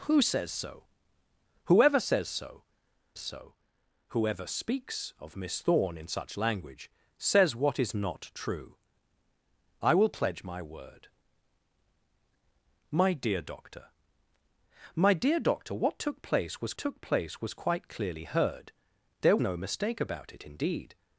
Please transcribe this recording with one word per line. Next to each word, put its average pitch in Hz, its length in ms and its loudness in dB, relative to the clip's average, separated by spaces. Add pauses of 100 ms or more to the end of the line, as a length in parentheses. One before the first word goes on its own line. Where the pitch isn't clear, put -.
"Who 294 180 6
says - 280 0
so? - 360 -10 (760)
Whoever 262 340 8
says 104 280 2
so - 360 -10 (560)
so, - 360 -12 (560)
whoever 107 360 0
speaks - 760 -6
of 78 180 -12
Miss 92 240 -6
Thorne 101 340 2
in 80 140 -10
such - 260 -6
language, 101 560 -4 (260)
says 180 380 4
what 139 240 0
is 120 140 0
not 101 400 -4
true. 82 420 -6 (1040)
I 135 140 4
will 214 140 4
pledge - 340 -4
my 90 180 -6
word" 76 460 -12 (1800)
"My 185 220 4
dear 107 260 0
doctor, - 480 -12 (1040)
my 190 200 6
dear 277 260 2
doctor, 113 340 0
what 190 240 0
took - 240 -6
place 92 380 -2
was 113 160 -4
took - 240 -6
place - 380 -2
was - 140 -6
quite - 340 -2
clearly 82 380 -6
heard; 92 480 -2 (480)
there 185 180 6
no 98 160 2
mistake 196 460 -4
about 85 320 -6
it, - 120 -16
indeed." 78 500 -4 (240)